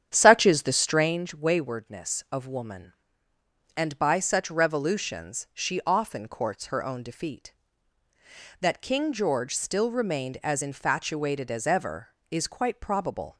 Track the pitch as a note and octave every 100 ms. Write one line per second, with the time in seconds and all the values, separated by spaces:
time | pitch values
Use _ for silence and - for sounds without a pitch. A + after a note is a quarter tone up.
0 | _ - G#3+ A3+ G#3 D3+ - C3 - D#3
1 | D#3 E3+ F3 D3+ D3+ F3 C3 A2+ G#2+ G2+
2 | E2 - - C3+ C3 C3 A2+ F#2+ F#2 _
3 | _ _ _ _ _ _ _ - D#3+ C#3+
4 | D3+ F3 - F#3+ - D#3+ E3 D3+ D3 G#3
5 | - F2 E2 A2+ - - - F#3 - F#3+
6 | A3 A#2 G#2+ - A2 G2 - C3 A#2+ B2+
7 | A#2+ - D#3+ A#2+ - _ _ _ _ _
8 | _ _ - - - - F3+ - - C4+
9 | D#4 A3 F#3+ C3 B2+ - - F#3+ A#3 A#3+
10 | G#3+ D3+ C3 B2+ D3+ C#3+ C#3+ C3+ - C#3+
11 | - D#3 D3 C#3+ A#2+ A#2 C#3+ F3+ G#2+ D#2+
12 | - _ _ E3 - - B3 - - G3+
13 | F3 - E2